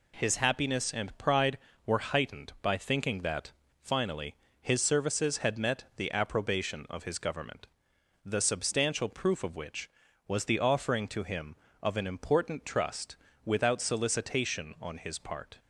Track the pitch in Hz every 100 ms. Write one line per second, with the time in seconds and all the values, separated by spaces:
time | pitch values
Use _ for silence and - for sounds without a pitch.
0 | _ - 113 - 127 131 139 127 - 113
1 | 101 - - 139 135 131 - _ - 110
2 | - 143 139 71 69 - 101 98 - 135
3 | 131 98 87 76 - _ _ _ - 135
4 | 110 76 73 - _ _ - 127 - 147
5 | 143 - 151 - 117 110 110 139 - -
6 | 92 104 107 113 101 95 - 80 73 82
7 | 90 82 85 78 69 - - _ _ _
8 | _ _ 98 104 - 98 - 139 147 151
9 | 113 - 185 185 90 82 73 - - _
10 | _ _ - 101 - 113 123 139 - 117
11 | 101 110 85 90 73 76 _ _ 107 104
12 | 95 92 - 151 170 151 - - 76 -
13 | - - _ _ - 107 120 127 - 117
14 | 113 - - 131 120 - 78 - 87 82
15 | 85 82 - 73 - -